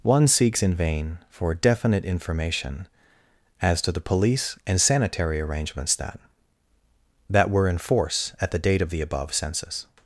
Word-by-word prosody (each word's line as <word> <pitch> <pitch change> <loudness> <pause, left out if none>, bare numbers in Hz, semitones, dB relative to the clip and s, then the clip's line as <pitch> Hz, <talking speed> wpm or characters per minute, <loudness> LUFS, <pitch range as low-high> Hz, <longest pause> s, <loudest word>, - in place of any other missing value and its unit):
One 140 +6 +5
seeks 120 -5 +5
in 95 -2 +2
vain 80 -1 -3
for 85 -2 -4
definite 110 +2 +2
information 80 -3 -4 0.7
as 85 -2 +1
to - - +1
the 90 - -6
police 105 +8 0
and 95 -2 +2
sanitary 95 - +2
arrangements 75 0 -2
that - - -11 1.1
that 100 +1 +4
were 100 -1 +3
in 90 -1 -1
force 85 - 0
at - - -1
the - - -3
date 95 -1 +1
of 90 - -1
the 85 -2 -5
above 75 - -6
census. - - -3
90 Hz, 155 wpm, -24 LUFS, 80-105 Hz, 1.1 s, One